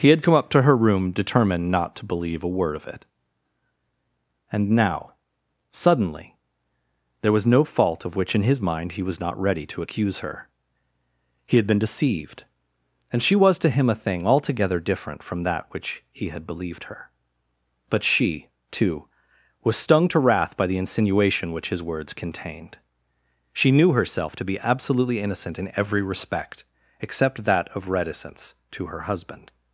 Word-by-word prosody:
He 140 - +8
had 155 0 +7
come 170 - +5
up 155 - +4
to 140 -2 +6
her 145 +1 +7
room 100 -6 +2
determined 95 -3 +1
not 90 -2 -1
to - - -12
believe 85 -2 -5
a 90 +1 -3
word 85 -5 -1
of 75 - -13
it. - - -14 1.5
And 105 0 -1
now, 110 -2 +1 0.6
suddenly, 100 - 0 0.8
there 105 - +3
was 105 -1 +2
no 125 +5 +6
fault 85 - 0
of 90 - -8
which 95 -1 -1
in 105 - +3
his 135 +6 +2
mind 85 -3 -4
he 95 -1 -5
was 90 -3 -5
not 85 0 -5
ready 95 -6 -1
to - - -7
accuse 100 -3 -3
her. - - -10 1.0
He - - +3
had 110 -4 +3
been 110 -2 +3
deceived, 110 - -2 0.7
and 120 - -1
she 190 +11 +4
was 195 -3 +6
to 165 - +3
him 135 -2 +2
a 110 - +2
thing 95 -4 -4
altogether 115 -8 +2
different 80 - -5
from 85 0 -7
that 90 -1 -3
which - - -8
he - - -7
had 80 - -11
believed 85 0 -9
her. - - -15 0.8
But - - 0
she, 75 - +2 0.2
too, - - -2 0.6
was - - +1
stung 160 +3 +5
to 165 - +3
wrath 130 -4 +2
by 95 - +1
the 95 +1 -2
insinuation 95 -3 +1
which 80 -2 -6
his 90 -2 -4
words 80 -3 -7
contained. - - -11 0.7
She 135 - +4
knew 160 +6 +6
herself 120 -3 -1
to - - -7
be 95 +1 -4
absolutely 125 -1 0
innocent 95 -5 -5
in 95 +2 -7
every 100 0 0
respect, 95 -1 -6 0.3
except 130 -5 -2
that 85 - +2
of 95 -1 -7
reticence 90 -3 -6 0.2
to - - -7
her - - -10
husband. - - -8
100 Hz, 170 wpm, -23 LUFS, 90-125 Hz, 1.5 s, He